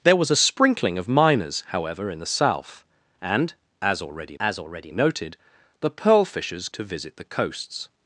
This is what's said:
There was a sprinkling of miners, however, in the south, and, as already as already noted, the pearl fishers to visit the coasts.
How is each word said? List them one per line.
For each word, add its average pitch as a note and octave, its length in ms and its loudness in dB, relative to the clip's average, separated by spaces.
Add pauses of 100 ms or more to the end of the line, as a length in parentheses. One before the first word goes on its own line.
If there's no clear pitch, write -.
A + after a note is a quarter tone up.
There F3+ 120 8
was E3 160 2
a D3+ 40 6
sprinkling G#3 600 2
of F2+ 100 -4
miners, B2+ 600 2
however, F2 420 -4
in E2 100 -8
the E2+ 60 -10
south, - 580 -2 (380)
and, G#2+ 320 -2 (280)
as F#2+ 200 -2
already D#2 380 -12
as G#2 180 -2
already E2 320 -14
noted, G2+ 460 -2 (440)
the D3+ 100 -2
pearl G#3+ 340 4
fishers - 480 -8
to A2+ 100 -10
visit E2 340 -10
the - 80 -16
coasts. - 640 -6 (160)